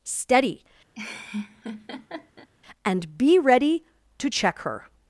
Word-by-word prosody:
Steady! 255 +1 +1 2.2
And 180 -7 -3
be 335 +8 +6
ready 295 +4 +3 0.3
to 280 - -3
check 280 - 0
her!" - - -9
260 Hz, 80 wpm, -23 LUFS, 210-310 Hz, 2.2 s, be